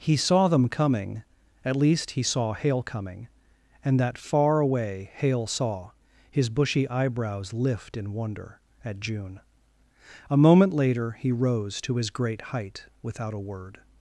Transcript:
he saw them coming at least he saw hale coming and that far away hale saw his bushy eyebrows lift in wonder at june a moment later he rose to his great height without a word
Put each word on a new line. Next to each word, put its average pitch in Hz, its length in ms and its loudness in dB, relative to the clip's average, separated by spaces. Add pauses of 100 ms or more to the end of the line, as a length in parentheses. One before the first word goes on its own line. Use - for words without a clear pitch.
he 156 160 2
saw 185 300 4
them 139 200 4
coming 110 540 -2 (420)
at 131 120 -2
least 147 420 2
he 127 60 -2
saw 117 300 -2
hale 131 280 0
coming 98 460 -10 (580)
and 135 140 4
that 123 180 -2
far 151 420 2
away 113 540 -2
hale 127 320 -2
saw 107 460 -6 (360)
his 127 220 0
bushy 135 400 0
eyebrows 117 640 -4
lift 120 420 -4
in 104 160 -8
wonder 104 460 -8 (280)
at 101 160 -8
june 104 400 -8 (880)
a 139 80 4
moment 175 380 8
later 120 380 0
he 127 200 -2
rose 117 480 -2
to 120 160 -4
his 117 140 -2
great 113 420 -6
height 104 320 -8 (160)
without 113 320 -8
a 104 60 -8
word 98 400 -12 (220)